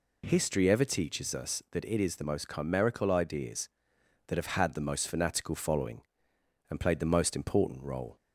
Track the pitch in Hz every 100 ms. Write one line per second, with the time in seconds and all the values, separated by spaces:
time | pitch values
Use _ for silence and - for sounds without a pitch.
0 | _ _ - 180 - 98 92 110 135 -
1 | 76 - 67 65 60 - _ 87 - 110
2 | 92 - 73 73 - - 76 92 113 -
3 | 101 90 85 76 62 55 - _ _ _
4 | _ _ - 82 - - 85 73 73 71
5 | - 82 85 - - 78 - 76 60 58
6 | _ _ _ _ _ _ _ 76 90 82
7 | 80 85 80 - - 107 92 65 67 65
8 | 58 - _